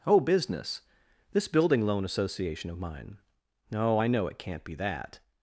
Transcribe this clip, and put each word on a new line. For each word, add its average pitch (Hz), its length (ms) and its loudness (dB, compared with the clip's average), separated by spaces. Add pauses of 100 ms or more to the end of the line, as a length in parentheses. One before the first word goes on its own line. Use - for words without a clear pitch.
"Oh, 196 140 8
business; 139 640 0 (500)
this 202 160 0
building 156 380 4
loan 101 200 0
association 92 640 -4
of 87 100 -8
mine." 82 380 -10 (560)
"Oh, 110 240 2
I 110 120 2
know 117 200 2
it - 120 -8
can't 87 260 -8
be 82 100 -10
that. 82 460 -6 (220)